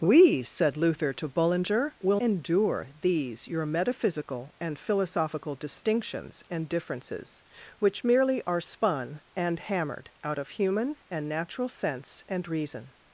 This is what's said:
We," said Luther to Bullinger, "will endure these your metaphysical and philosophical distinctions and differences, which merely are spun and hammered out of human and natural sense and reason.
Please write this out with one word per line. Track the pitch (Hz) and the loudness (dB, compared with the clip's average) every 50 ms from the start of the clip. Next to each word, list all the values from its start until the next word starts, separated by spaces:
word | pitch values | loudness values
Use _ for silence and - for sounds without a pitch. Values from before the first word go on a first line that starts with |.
We," | 165 170 240 320 381 294 180 131 | 6 8 10 10 10 10 8 2
said | 120 - - - 170 147 135 | -2 -4 0 2 2 2 4
Luther | 151 160 170 160 - 165 139 131 | 2 2 2 2 2 0 -2 -2
to | - 156 | -2 -6
Bullinger, | 143 - 175 165 170 180 180 180 - 208 226 277 302 - _ | -2 2 2 2 4 2 2 0 0 0 0 0 -2 -6 _
"will | - 190 302 302 | 0 2 2 4
endure | 247 233 208 175 139 - 165 190 220 190 127 92 82 127 143 - | 2 2 0 0 0 0 2 2 2 2 0 -2 -4 -8 -12 -2
these | - 180 180 160 139 123 113 - - | 0 0 2 2 -2 -4 -6 -8 -8
your | - 170 160 156 | -4 -4 -2 -2
metaphysical | 151 156 165 185 247 254 - - 196 160 156 147 - 135 123 127 147 - _ | 0 0 0 0 0 0 0 0 0 0 -2 -6 -6 -6 -8 -8 -12 -10 _
and | 170 165 151 | -6 -6 -6
philosophical | - - - 208 196 190 165 - 180 160 151 - 151 - 160 143 | -6 -2 -2 0 0 0 0 0 -2 -2 0 -2 -6 -6 -6 -6
distinctions | - - 143 - - - 220 220 233 - - - 110 69 - - - - _ | -6 -6 -8 -8 -4 0 0 0 0 -2 -4 -8 -8 -8 -10 -14 -16 -12 _
and | 180 165 160 147 | -6 -6 -4 -2
differences, | 165 170 - - 143 123 - - 104 - - - - - - _ - - - - - _ | -2 -4 -2 -4 -8 -8 -6 -6 -8 -6 -8 -10 -12 -12 -16 _ -20 -20 -20 -20 -6 _
which | 208 202 202 - - | 0 0 2 2 2
merely | 240 240 254 262 262 262 247 - | 4 4 4 4 4 2 0 -2
are | - 175 175 | -2 -2 -2
spun | - - - _ - 202 160 135 123 117 151 147 _ _ _ | -2 -6 -4 _ 0 0 2 0 -4 -8 -10 -14 _ _ _
and | 185 175 175 170 165 | -2 -2 0 -2 -4
hammered | - - 196 180 160 147 - - - - _ _ - | -4 -4 -2 -2 -2 -4 -6 -10 -14 -18 _ _ -8
out | 151 151 | -6 -4
of | 143 139 - - - | -4 -6 -8 -4 -2
human | 202 190 196 208 240 277 302 - _ _ | 0 0 2 0 -2 -2 -4 -8 _ _
and | 185 156 147 | -6 -6 -4
natural | 151 151 160 170 - - - 247 | -2 -4 -4 -4 -6 -6 -6 -6
sense | 247 - - - 165 135 - 143 - - - - - | -6 -4 -4 -4 -4 -4 -4 -8 -10 -12 -12 -8 -6
and | 196 180 175 | -6 -6 -4
reason. | 170 165 160 151 143 - 117 120 135 _ _ _ _ | -4 -4 -4 -4 -4 -6 -12 -14 -14 _ _ _ _